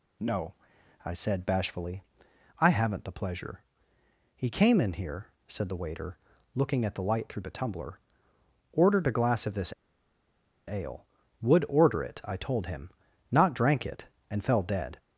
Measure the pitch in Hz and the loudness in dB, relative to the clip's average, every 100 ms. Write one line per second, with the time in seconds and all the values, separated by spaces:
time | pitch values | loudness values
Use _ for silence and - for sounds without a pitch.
0 | _ _ 113 101 82 - _ _ _ _ | _ _ -4 -2 -4 -12 _ _ _ _
1 | - 90 - 95 92 95 92 - 87 95 | -6 -2 0 0 0 0 0 -6 -8 -8
2 | _ _ _ _ _ - 165 110 113 98 | _ _ _ _ _ 0 2 2 0 -2
3 | - - 92 90 - - _ _ _ _ | -8 -6 -6 -6 -10 -14 _ _ _ _
4 | _ _ _ _ 123 - 214 226 107 87 | _ _ _ _ -4 4 6 6 4 -2
5 | 85 78 - _ _ - 95 90 85 82 | -6 -6 -10 _ _ -4 -4 -4 -4 -6
6 | 80 - _ _ _ 123 135 131 107 - | -8 -10 _ _ _ -4 0 0 0 -2
7 | 95 113 - - 92 - 123 90 71 - | -2 -2 -2 -8 -8 -6 -4 -4 -10 -12
8 | _ _ _ _ _ _ _ - 185 202 | _ _ _ _ _ _ _ 4 4 4
9 | 147 120 120 117 107 101 90 - _ _ | 0 2 2 2 0 -2 -4 -6 _ _
10 | _ _ _ _ _ _ - 101 73 60 | _ _ _ _ _ _ -8 -6 -6 -10
11 | _ _ _ _ 113 170 - 143 160 92 | _ _ _ _ 4 4 4 4 4 4
12 | 62 - - 95 - 123 85 71 71 _ | -4 -8 -8 -6 -4 -4 -4 -8 -10 _
13 | _ _ _ 131 180 - 131 147 - - | _ _ _ 4 4 4 2 2 -2 -10
14 | - _ _ 101 - 117 87 95 65 - | -16 _ _ -4 2 2 2 -4 -4 -12
15 | _ | _